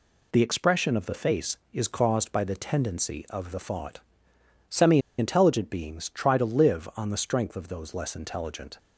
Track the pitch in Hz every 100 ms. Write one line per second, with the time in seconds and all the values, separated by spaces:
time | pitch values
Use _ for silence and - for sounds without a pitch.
0 | _ _ _ 120 117 - 175 180 160 113
1 | - - 170 92 - - _ - 113 -
2 | 117 110 - 104 98 98 - 147 120 87
3 | - 76 - 101 90 90 - 101 73 -
4 | _ _ _ _ _ _ _ - 165 156
5 | - - 110 180 185 123 95 92 78 80
6 | - - 139 131 113 123 156 85 - -
7 | 107 104 - 131 101 98 82 87 80 90
8 | 80 - 78 92 82 76 71 - _